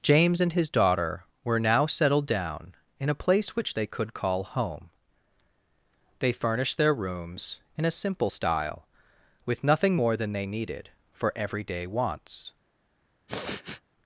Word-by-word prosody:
James 175 +4 +6
and 175 -2 +3
his 170 -2 +2
daughter 90 - +2 0.2
were 115 -2 +1
now 115 +5 +5
settled 145 -2 +4
down 90 - -3 0.2
in 135 - -3
a 150 -1 -1
place 200 +4 +3
which 230 - -1
they 110 - 0
could 110 +2 -6
call 95 -1 -1
home; - - -5 1.3
they 125 - +2
furnished 120 +4 0
their 150 0 +6
rooms 90 -5 -5 0.2
in 160 - 0
a 165 - +3
simple 190 +3 +1
style, - - -2 0.6
with 120 +2 -3
nothing 165 +6 +5
more 115 -9 +3
than 110 -2 -3
they 100 0 -3
needed 110 +3 -6 0.2
for - - -1
everyday 95 -4 -4
wants. 120 +7 -3
115 Hz, 140 wpm, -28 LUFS, 100-150 Hz, 1.3 s, James